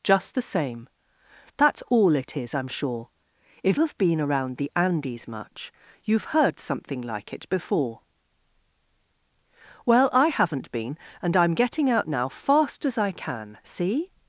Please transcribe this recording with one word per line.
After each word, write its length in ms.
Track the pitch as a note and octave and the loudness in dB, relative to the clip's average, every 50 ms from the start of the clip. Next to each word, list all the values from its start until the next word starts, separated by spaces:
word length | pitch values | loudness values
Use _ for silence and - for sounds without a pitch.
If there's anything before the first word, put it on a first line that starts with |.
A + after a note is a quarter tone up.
| - | 4
"Just 320 | - G3 F#3 - - - | 4 4 4 2 -2 -4
the 80 | B3+ | -2
same, 460 | A#3 - - F#3 D3 C3 A#2 A#2+ A#2 _ _ _ _ _ _ _ _ _ - - - - _ | -2 0 -2 -2 -2 -2 -6 -10 -14 _ _ _ _ _ _ _ _ _ -20 -20 -20 -20 _
that's 240 | - C#4+ D4+ - - - _ | 2 2 2 2 -2 -2 _
all 260 | B3+ A#3 G#3 F3 D3+ | 4 6 6 6 4
it 220 | C#3 B2+ - - | 2 0 -4 -6
is, 160 | C#3+ B2 A#2 - | -6 -6 -2 -2
I'm 140 | C#3 C3 | -2 -2
sure. 420 | B2+ - - D3 C3 A#2+ A2+ A#2 _ _ _ _ _ _ _ _ _ _ _ | -2 -4 -4 -2 -2 -4 -4 -8 _ _ _ _ _ _ _ _ _ _ _
If 160 | - F#3 F#3+ | 0 0 2
have 200 | C#4 E4 D4+ - | 2 0 -2 0
been 240 | _ G3+ E3+ E3 D#3 | _ 2 2 2 2
around 380 | D3+ C#3+ C#3+ C3+ C3 B2+ B2+ - | 2 2 0 0 0 -2 -4 -4
the 120 | C#3 - _ | -6 -2 _
Andes 500 | F3 F3+ F#3 F3 D#3 C3+ C3+ A#2+ A#2+ - | 0 0 2 0 -2 -2 -4 -8 -8 -10
much, 460 | - A#2 A2 G#2 _ _ - - - _ _ _ - _ _ _ | -10 -10 -10 -12 _ _ -16 -16 -16 _ _ _ -20 _ _ _
you've 220 | - A3 G#3+ - | -2 -2 -2 -2
heard 340 | - - D#4 C#4 F3+ - - | 0 2 2 2 2 2 -2
something 400 | - - D3 - - - C#3+ B2+ | -2 -2 -2 -4 -4 -8 -8 -8
like 320 | A#2+ A#2+ A2 G#2 - - | -6 -6 -6 -8 -8 -10
it 160 | - - - _ | -12 -12 -6 _
before" 540 | F#3+ F3 - - G#3+ E3+ C#3 A#2 A#2 - _ _ _ _ _ _ _ _ _ _ _ _ _ _ _ _ _ _ _ _ _ _ _ _ _ _ _ _ _ _ _ _ - - - - _ | -4 -4 -2 -2 0 0 0 -2 -4 -10 _ _ _ _ _ _ _ _ _ _ _ _ _ _ _ _ _ _ _ _ _ _ _ _ _ _ _ _ _ _ _ _ -20 -20 -20 -6 _
"Well, 240 | A#3+ A#3 B3 C4+ - | 4 4 4 4 4
I 160 | - B3+ C#4+ E4 | 4 4 2 2
haven't 420 | - - G3 - D3+ C3+ - - | 2 0 0 0 0 -6 -6 -6
been, 280 | - A#2 A2 A#2+ D3+ - - - - - | -6 -6 -4 -4 -8 -10 -12 -20 -16 -4
and 140 | - F3 E3+ | -2 2 4
I'm 180 | F#3 E3+ E3+ E3 | 4 4 4 4
getting 340 | E3+ A#3+ A#3+ - - D4 C4 | 2 0 0 0 0 0 2
out 180 | A#3+ A3 - | 2 0 0
now 220 | D#3 D3+ B2 B2+ C3+ | -2 -2 -2 -2 -4
fast 560 | - - - - C#4 D4+ D4+ - - - - | -6 -6 0 2 2 4 2 0 -2 -4 -4
as 140 | C#4 - A#3 | -2 0 0
I 140 | G#3 G3 | -2 -2
can, 460 | F3+ - - - C3 A2+ G#2+ G#2 G#2+ - _ | -4 -6 -8 -6 -6 -6 -8 -12 -16 -14 _
see?" 480 | - - - F3 F3+ A3+ C#4+ F4+ - _ _ _ | -8 -4 -2 -2 0 0 -2 -4 -6 _ _ _